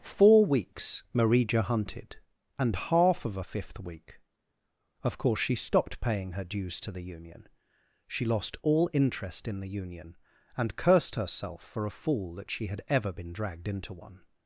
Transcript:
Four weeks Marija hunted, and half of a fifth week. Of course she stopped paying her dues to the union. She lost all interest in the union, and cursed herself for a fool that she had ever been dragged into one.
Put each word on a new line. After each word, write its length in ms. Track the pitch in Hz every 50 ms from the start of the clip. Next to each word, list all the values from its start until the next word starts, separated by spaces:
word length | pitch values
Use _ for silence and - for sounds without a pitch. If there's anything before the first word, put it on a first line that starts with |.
Four 440 | - - - - 196 214 220 220 214
weeks 580 | 165 143 123 - _ _ - - - - - - _ -
Marija 480 | 120 117 110 117 127 120 107 - 113
hunted, 560 | 107 - 120 110 104 - - 98 - _ - - _ _ _ _ _ _ _
and 180 | - 135 120 101
half 480 | - - - 165 170 175 185 170 - -
of 140 | 120 98
a 60 | 95
fifth 380 | 87 - - 107 92 - - -
week. 400 | 92 90 85 80 _ - - - _ _ _ _ _ _ _ _ _ _ _ _ _ _ _ _
Of 160 | - - - -
course 220 | - 131 110 -
she 160 | - - 123
stopped 440 | - - - - 180 - - - -
paying 320 | - 123 110 101 95 92
her 120 | 85 98 95
dues 360 | 90 104 101 95 90 - -
to 100 | - 110
the 100 | 90 90
union. 460 | 90 90 87 82 85 82 80 - - - _ _ _ _ _ _ _ _ _ _ _ _
She 180 | - - 120
lost 300 | 110 117 107 - - - -
all 280 | - 156 151 160 170 170 -
interest 540 | 143 139 127 - - 104 90 - - -
in 120 | 113 101 98
the 100 | 98 95
union, 480 | 98 101 95 90 87 85 80 82 - - _ _ _ _ _ _ -
and 220 | - 120 110 -
cursed 380 | - - 175 185 175 - - -
herself 460 | 120 101 - - - - 90 85 -
for 240 | - - - 113 107
a 60 | 104
fool 420 | - - - 160 151 110 95 87 85
that 140 | 95 101 -
she 160 | - - 113
had 140 | 92 101 - - -
ever 220 | 143 127 101 101
been 220 | 85 - 87 85 87
dragged 340 | 101 107 98 82 80 87
into 260 | 104 98 98 - - 92
one. 300 | 87 - - 92 95 - _ _ _ _